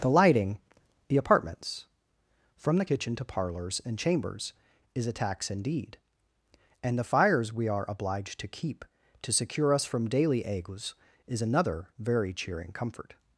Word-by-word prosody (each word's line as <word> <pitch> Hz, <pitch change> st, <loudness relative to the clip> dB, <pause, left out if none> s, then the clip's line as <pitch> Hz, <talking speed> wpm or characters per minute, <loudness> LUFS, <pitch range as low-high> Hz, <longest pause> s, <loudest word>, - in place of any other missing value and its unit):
The 130 Hz, -, +3 dB
lighting 125 Hz, -, +7 dB, 0.5 s
the -, -, +5 dB
apartments, -, -, +2 dB, 0.7 s
from 155 Hz, +4 st, +2 dB
the 195 Hz, -, +3 dB
kitchen 135 Hz, -8 st, -1 dB
to 130 Hz, -, -6 dB
parlors 90 Hz, -3 st, -3 dB
and 115 Hz, -3 st, -5 dB
chambers, 170 Hz, -3 st, -1 dB, 0.4 s
is 120 Hz, -2 st, -2 dB
a -, -, -1 dB
tax 100 Hz, 0 st, -3 dB
indeed; 110 Hz, +3 st, -4 dB, 0.8 s
and 120 Hz, -1 st, -1 dB
the 120 Hz, -, +1 dB
fires 160 Hz, -, +5 dB
we 115 Hz, 0 st, -1 dB
are 100 Hz, -2 st, 0 dB
obliged 100 Hz, -1 st, -5 dB
to -, -, -7 dB
keep -, -, -7 dB, 0.4 s
to -, -, -5 dB
secure 145 Hz, -2 st, +4 dB
us 140 Hz, 0 st, +3 dB
from 120 Hz, -5 st, -2 dB
daily 135 Hz, -3 st, +3 dB
agues 100 Hz, +1 st, -6 dB, 0.3 s
is 120 Hz, -2 st, -3 dB
another 90 Hz, -6 st, +1 dB
very 110 Hz, -4 st, 0 dB
cheering 90 Hz, -2 st, -6 dB
comfort. 120 Hz, -2 st, -8 dB
115 Hz, 155 wpm, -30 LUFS, 100-135 Hz, 0.8 s, lighting